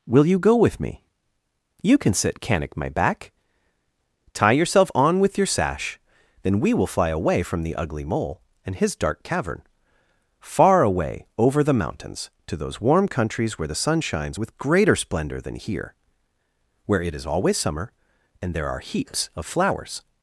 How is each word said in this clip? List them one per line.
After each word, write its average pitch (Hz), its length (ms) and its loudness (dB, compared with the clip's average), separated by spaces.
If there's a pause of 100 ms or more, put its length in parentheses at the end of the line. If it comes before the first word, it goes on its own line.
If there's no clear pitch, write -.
Will 131 180 6
you 185 140 4
go 208 160 4
with 196 240 2
me? 58 240 -8 (760)
You 247 160 4
can 113 180 2
sit - 240 -2
canic 78 360 -2
my 69 140 -6
back! 90 420 -2 (1000)
Tie 107 200 4
yourself 175 420 4
on 156 240 4
with 196 180 0
your 196 80 0
sash, - 540 -4 (420)
then 98 180 0
we 202 140 2
will 117 140 2
fly 87 220 0
away 92 340 0
from 87 180 -4
the 80 140 -4
ugly 76 280 -6
Mole 82 380 -6 (240)
and 92 100 -8
his 202 200 -2
dark - 260 -4
cavern, 117 400 -6 (800)
far 180 420 4
away 87 460 -2 (100)
over 135 260 2
the 143 100 2
mountains 58 580 -4 (160)
to - 100 -8
those 69 240 -10
warm 165 260 4
countries 113 520 -2
where 78 80 -4
the 76 80 -6
sun 160 260 -2
shines 73 380 -6
with 107 200 -8
greater 165 380 4
splendor 73 460 -4
than 62 140 -10
here, 60 400 -8 (920)
where 95 180 2
it 85 100 -4
is 73 140 -8
always 101 300 0
summer 80 340 -4 (500)
and 90 120 -4
there 78 160 -2
are 64 100 -6
heaps - 560 -6
of - 100 -8
flowers. - 580 -2 (200)